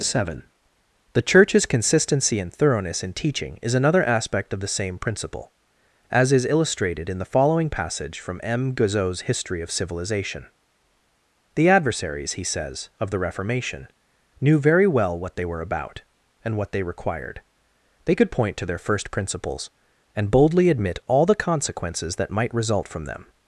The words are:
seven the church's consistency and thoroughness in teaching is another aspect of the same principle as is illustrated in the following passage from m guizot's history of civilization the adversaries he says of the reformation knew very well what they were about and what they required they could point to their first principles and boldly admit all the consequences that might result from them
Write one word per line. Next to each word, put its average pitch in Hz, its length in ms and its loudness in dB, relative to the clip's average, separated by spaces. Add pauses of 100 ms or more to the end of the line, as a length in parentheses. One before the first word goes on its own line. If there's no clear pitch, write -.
seven 87 420 -2 (680)
the 120 80 2
church's 202 440 6
consistency 135 760 2
and 87 140 -6
thoroughness 107 500 2
in 92 100 -8
teaching 85 480 -4
is 117 120 -2
another 151 300 4
aspect 110 500 -2
of 104 60 -6
the 98 80 -6
same 95 300 -4
principle - 540 -6 (580)
as 131 220 4
is 127 140 4
illustrated 101 640 0
in 92 100 -6
the 92 60 -4
following 156 440 2
passage 80 500 -6
from 90 240 -10
m 123 300 -2
guizot's 98 480 0
history 92 400 -4
of 82 80 -8
civilization 90 800 -6 (1040)
the 160 160 4
adversaries 101 640 0
he 92 100 -8
says 73 460 -6 (100)
of 101 120 -2
the 101 80 -2
reformation 98 720 -4 (500)
knew 147 200 4
very 165 280 6
well 101 320 2
what 90 160 -8
they 90 100 -4
were 85 160 -6
about 80 420 -6 (420)
and 110 120 -2
what 101 140 -4
they 98 120 -2
required 85 580 -6 (640)
they 170 100 2
could 214 160 4
point 104 260 -2
to - 80 -6
their 87 140 -4
first - 320 -2
principles 90 580 -6 (460)
and 104 160 -2
boldly 160 380 6
admit 104 380 0
all 139 180 4
the 208 100 4
consequences 90 800 -4
that - 160 -4
might 113 240 -2
result 107 320 0
from 82 160 -10
them - 300 -12 (140)